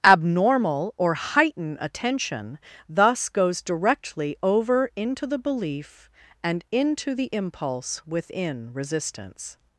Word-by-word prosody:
Abnormal 190 - +6
or 175 -2 +3
heighten 175 - +2
attention 150 - -4 0.3
thus 210 +9 +5
goes 180 -3 +1
directly 170 - -1
over 230 +7 +3
into 255 +8 -3
the 290 +1 -1
belief 205 - -5 0.3
and 170 0 -2
into 280 +3 0
the 260 -1 -3
impulse 155 -11 -5
within 160 -7 -5
resistance. 135 -8 -6
180 Hz, 105 wpm, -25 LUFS, 155-245 Hz, 0.3 s, Abnormal